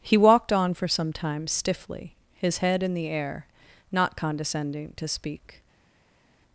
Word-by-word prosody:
He 220 - +4
walked 225 +2 +8
on 185 -3 +3
for 180 +2 -4
some 160 -1 0
time 155 -1 -5
stiffly, 180 +1 -2 0.2
his 180 -3 0
head 185 0 +1
in 185 -1 -1
the 165 -3 -4
air, 150 -1 -5 0.5
not 185 -1 +1
condescending 150 -1 -4
to 155 - -7
speak. 150 0 -7
165 Hz, 145 wpm, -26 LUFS, 155-185 Hz, 0.5 s, walked